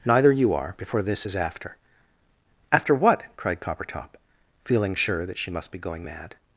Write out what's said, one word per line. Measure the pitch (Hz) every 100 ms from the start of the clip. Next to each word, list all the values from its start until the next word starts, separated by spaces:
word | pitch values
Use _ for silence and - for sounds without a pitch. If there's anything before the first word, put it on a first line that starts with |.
"Neither | 120 120 143
you | 135 120
are, | 76 73 -
before | 95 113
this | 98 101
is | 104
'after'." | 95 82 - - - _ _ _ _ _ _ _ _ _
"After | 151 -
what?" | 135 208 - - -
cried | 98 87
Coppertop, | - 80 - 78 - - _ _ _ _
feeling | - 117 101
sure | 95 - 87
that | 90 -
she | -
must | 85 -
be | 90
going | 90 82
mad. | 85 80 80 - _